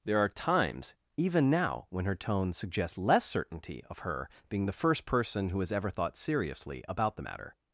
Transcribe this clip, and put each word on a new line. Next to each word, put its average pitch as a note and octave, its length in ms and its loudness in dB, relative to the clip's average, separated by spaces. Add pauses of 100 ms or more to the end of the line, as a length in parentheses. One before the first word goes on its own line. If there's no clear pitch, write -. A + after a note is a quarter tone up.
There G#2 160 2
are G#2 100 6
times - 640 0 (200)
even E3 360 4
now C#3+ 400 0
when F#2 140 0
her F#2+ 100 2
tone F#2+ 380 0
suggests F2 440 -2
less B2+ 260 4
certainty - 640 -6
of - 120 -14
her C2+ 300 -6 (200)
being G2 160 0
the G2+ 140 -4
first D#3+ 260 2
person A2+ 440 0
who F#2 100 0
has F2+ 120 0
ever G2+ 200 -2
thought F2 260 -2
seriously D2 720 -4
about A2 300 -2
the - 60 -8
matter. - 340 -10 (180)